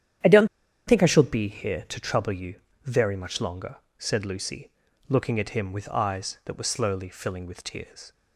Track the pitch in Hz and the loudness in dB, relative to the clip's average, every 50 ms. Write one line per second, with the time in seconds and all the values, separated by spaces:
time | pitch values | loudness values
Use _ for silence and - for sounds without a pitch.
0 | _ _ _ _ - 180 185 208 214 208 _ _ _ _ _ _ _ - 240 208 | _ _ _ _ 6 8 10 10 8 6 _ _ _ _ _ _ _ 4 6 6
1 | 185 151 - 165 135 - - 113 107 101 - - - 107 92 78 - _ - 120 | 6 6 6 6 4 6 2 -2 -2 -4 -6 -6 -4 -4 -4 -4 -6 _ -12 -10
2 | - - - 117 98 110 98 90 92 90 90 - _ _ _ _ _ 131 117 123 | -6 -2 -2 -2 0 -2 -6 -6 -8 -10 -12 -14 _ _ _ _ _ 0 2 2
3 | 113 101 101 95 90 90 - - 117 90 87 92 - - - - _ _ _ _ | 2 2 0 -4 -8 -8 -6 -6 -6 -6 -6 -8 -10 -12 -14 -16 _ _ _ _
4 | - - - 110 98 98 92 92 - - - 127 - - _ _ _ _ _ _ | -6 -4 -2 -2 -2 -4 -6 -6 -6 -8 -10 -10 -14 -20 _ _ _ _ _ _
5 | _ - 131 127 - - 117 107 101 - - 117 101 92 95 104 - - - 117 | _ 0 0 0 0 0 -2 -2 -4 -2 -4 -4 -4 -4 -6 -8 -8 -4 -2 -2
6 | 107 101 95 95 95 - - _ _ - - - 113 - - - 117 101 98 95 | 0 0 -2 -4 -8 -10 -12 _ _ -12 -10 -6 -6 -6 -2 -2 -2 -2 -2 -4
7 | 95 90 - - - 107 92 90 90 87 92 - - - - - - - - - | -6 -12 -14 -8 -8 -6 -6 -6 -10 -12 -12 -12 -12 -12 -12 -12 -14 -14 -16 -20
8 | - - _ _ _ _ _ | -20 -20 _ _ _ _ _